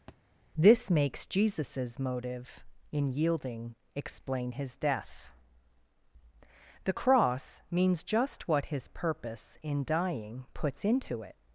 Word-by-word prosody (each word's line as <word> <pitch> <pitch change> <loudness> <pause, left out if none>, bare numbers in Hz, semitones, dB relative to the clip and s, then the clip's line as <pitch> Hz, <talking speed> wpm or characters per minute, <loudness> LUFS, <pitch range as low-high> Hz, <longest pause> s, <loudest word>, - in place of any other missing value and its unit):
This 215 +7 +9
makes 145 -5 +2
Jesus' 145 - -1
motive 125 -1 -5 0.3
in 145 -2 0
yielding 130 -6 -2 0.2
explain 130 -3 -4
His 130 0 -7
death. - - -3 1.5
The 190 - +1
cross 230 - +3
means 180 -1 +2
just 235 +1 0
what 145 -3 +2
His 140 -6 -5
purpose 155 -10 -6
in 145 -2 -2
dying 130 -7 -2
puts 150 +6 -3
into 215 - 0
it. 100 - -15
145 Hz, 110 wpm, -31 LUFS, 125-175 Hz, 1.5 s, This